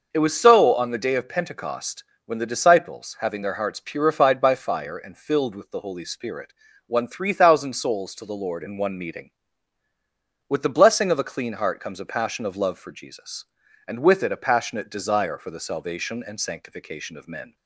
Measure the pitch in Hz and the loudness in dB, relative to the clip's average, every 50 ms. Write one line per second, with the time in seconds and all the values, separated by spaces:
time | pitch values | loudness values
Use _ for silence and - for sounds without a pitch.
0 | _ _ - 160 156 156 151 - - 233 233 214 165 123 113 120 123 120 120 110 | _ _ -2 0 0 0 -2 6 8 8 10 10 8 6 4 2 0 -2 -4 -4
1 | 101 131 135 127 123 - - 175 170 - 139 - - 78 67 64 - - - - | -2 -2 -2 -2 -4 -2 -4 -4 -4 -4 -10 -10 -8 -8 -8 -8 -10 -12 -12 -14
2 | _ _ _ _ _ - 117 113 117 110 120 - - 175 175 165 - - 71 60 | _ _ _ _ _ -10 -6 -6 -4 -4 -4 4 6 8 8 8 6 -2 -16 -14
3 | - - - - 117 110 101 101 101 98 92 98 107 101 87 - _ - - 143 | -14 -16 -10 -4 -4 -4 -4 -2 -4 -6 -4 -4 -4 -6 -6 -8 _ -10 -4 0
4 | 147 156 151 - 147 135 135 127 135 131 131 - - - 90 80 73 73 82 92 | 0 0 4 6 4 4 6 4 4 2 2 2 -2 -4 -4 -4 -4 -8 -10 -12
5 | - 98 92 _ _ - 151 147 135 120 95 101 98 _ - 92 - 98 92 87 | -12 -16 -20 _ _ 0 0 0 0 -2 -6 -10 -14 _ -10 -8 -8 -8 -10 -10
6 | 82 - - _ - 113 85 71 67 _ _ _ _ _ _ _ _ _ 113 120 | -10 -12 -12 _ -10 -10 -8 -10 -12 _ _ _ _ _ _ _ _ _ -2 -2
7 | 120 120 - - 185 202 190 - 180 170 160 143 139 135 123 - - 135 110 98 | -2 -2 -8 -6 -4 -4 4 6 8 8 8 6 2 -6 -8 -4 -4 -2 -2 -4
8 | 95 - - - 113 98 104 101 101 90 85 85 78 98 101 98 101 98 95 90 | -6 -10 -12 -16 -10 -10 -8 -6 -4 -6 -6 -6 -8 -10 -6 -4 -4 -4 -4 -6
9 | 90 82 78 - 67 _ _ _ _ _ _ _ _ _ _ _ _ _ _ _ | -8 -8 -10 -12 -16 _ _ _ _ _ _ _ _ _ _ _ _ _ _ _
10 | _ _ _ _ _ _ _ _ _ _ 139 135 - 143 123 151 185 226 214 - | _ _ _ _ _ _ _ _ _ _ -4 -2 -2 -2 6 8 8 8 8 4
11 | 214 185 165 139 135 - - - 123 117 107 95 107 95 - - - 107 95 92 | 0 0 0 0 -2 -6 -6 -6 -6 -6 -4 -2 -2 -2 -2 -4 -10 -12 -10 -10
12 | 95 - - 120 113 104 - - 117 101 90 98 101 92 85 - - - 71 - | -12 -6 -4 -4 -4 -4 -6 -6 -6 -6 -2 -2 -2 -2 -2 -6 -16 -16 -16 -16
13 | - 67 - - _ - - - - _ _ _ _ _ _ _ _ - 110 117 | -18 -18 -20 -20 _ -16 -16 -16 -16 _ _ _ _ _ _ _ _ -12 -10 4
14 | 135 180 190 190 127 104 98 92 - - 120 117 - - - 110 - - - 101 | 4 4 4 4 2 -4 -4 -4 0 2 2 2 0 -4 -8 -8 -8 -8 -10 -8
15 | 92 104 104 104 98 85 73 71 - 90 80 82 - - 92 80 76 87 85 87 | -2 0 0 0 0 -2 -6 -8 -10 -14 -12 -12 -8 -8 -8 -8 -6 -8 -8 -6
16 | - - 117 120 - - 107 104 - - 85 82 - - _ 90 - - 80 76 | -8 -8 -8 -10 -10 -12 -10 -8 -8 -8 -8 -10 -14 -16 _ -16 -14 -12 -12 -12
17 | - - 80 71 67 - 80 73 64 60 _ _ _ | -12 -14 -14 -16 -14 -12 -12 -12 -14 -16 _ _ _